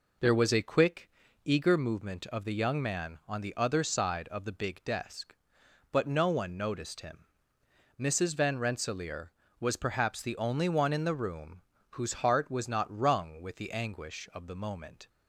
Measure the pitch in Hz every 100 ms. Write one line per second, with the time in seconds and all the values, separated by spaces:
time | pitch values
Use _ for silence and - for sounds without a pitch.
0 | _ _ 123 117 117 113 - - 170 -
1 | - _ _ _ - 143 170 175 123 107
2 | 101 92 - 113 104 107 113 147 127 92
3 | 82 80 - 104 101 - 120 156 156 -
4 | 95 85 82 104 98 92 101 90 - 107
5 | - - - _ _ _ _ _ _ 139
6 | 143 143 180 156 92 90 104 101 - -
7 | 82 80 _ _ _ _ _ _ _ -
8 | 135 - 175 156 143 131 120 123 - 95
9 | 82 76 82 _ _ _ 117 117 127 127
10 | 113 - 120 113 117 135 180 160 143 151
11 | 160 151 107 80 78 90 _ _ _ -
12 | 120 - 123 127 151 127 120 113 - 104
13 | 135 123 82 78 92 - 104 110 113 90
14 | 78 - - - 87 90 104 95 76 -
15 | - _